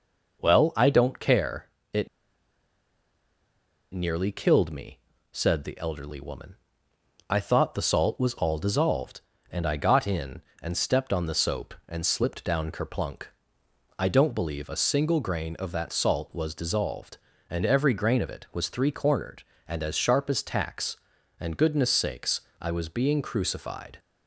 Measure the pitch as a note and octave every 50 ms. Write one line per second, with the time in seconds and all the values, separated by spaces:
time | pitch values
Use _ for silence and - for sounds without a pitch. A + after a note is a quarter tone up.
0 | _ _ _ _ _ _ _ _ - E2+ F2 G#2 C#3+ E3 - G#2 B2 C#3+ C3 B2
1 | A#2+ C3 - - - - B2+ G2+ D#2 A#1+ A1 - - _ _ _ _ _ - G#2+
2 | G2+ - _ _ _ _ _ _ _ _ _ _ _ _ _ _ _ _ _ _
3 | _ _ _ _ _ _ _ _ _ _ _ _ _ _ _ _ _ _ - F#2
4 | F2 E2+ E2 E2+ F#2+ G2+ - - - F3+ D#3+ A#2 F2+ D2+ D2+ C#2+ A1+ G1+ - _
5 | _ _ _ _ _ _ _ - - G#2 E2+ D#2 D2 D#2+ D#2+ - E2+ E2 D2+ D2
6 | C#2+ D2 D2 C#2+ C#2 C#2+ C#2+ - - - - _ _ _ _ _ _ _ _ _
7 | _ _ _ - _ _ G2+ G#2 - - B2 C3 D3+ - - G#2 F#2 - - E2
8 | D#2+ G#2 - - B2 B2 - - E2 E2 D#2 E2 E2+ G2+ G#2 C3+ D#3+ D#3+ A2 C2+
9 | B1+ - - - _ _ _ _ _ _ - F2 E2 D#2 D2+ C#2+ D2 F#2 A#2+ C#3
10 | - G2+ G2 E2+ C#2+ C2+ C2 D2 _ _ _ _ - E2+ F2 - - - C3 C3
11 | C3+ - G2 F2+ F2 D#2+ D#2+ - - - C#2+ B1+ - _ - - _ - E2 E2
12 | D#2+ - - - D3+ - - - - - E2+ D#2+ D#2+ D#2+ - - E2 - - -
13 | E2+ D2 - - - - _ _ _ _ _ _ _ _ _ _ _ _ _ -
14 | F#2+ F#2+ F2 B2+ D3+ D#3 A#2 A2+ F2+ D#2 D2 C#2+ C#2 - - - - - - C#3+
15 | D3+ D3+ E3+ D#3 B2 G2 F2 E2 D#2+ E2 E2 - F#2+ F2 E2 E2 E2 - - -
16 | - A2+ E2 D2 D2+ - - E2 D#2 D#2 - - E2+ E2+ F2 G#2+ G2+ D2+ G#1+ G1+
17 | - - - - _ _ _ _ _ _ E2+ F2 F#2 G2+ B2+ C#3 C#3+ C#3+ A2 F2+
18 | G2+ A2 B2+ B2 E2+ - G#1+ - - _ - F2 - - - A#2+ C3 D3 D3 -
19 | - D3 C#3+ F#2 A#1+ - - - - _ _ _ _ - E2 D#2+ D#2 D#2 D#2 -
20 | - - B2 C#3 - - C#3 - - - - A2 D2+ - - - - - - _
21 | _ _ _ _ _ _ _ _ - E2 E2 - D#3+ D#3+ D3 D3+ C3 - - -
22 | - D2 B1+ - - - - - _ _ _ _ - E2+ E2+ E2+ E2 E2 _ A#2
23 | B2+ C#3+ D3+ D3+ - - - A2 F2+ - - - - A1+ G1+ - - - - -
24 | _ _ _ _ _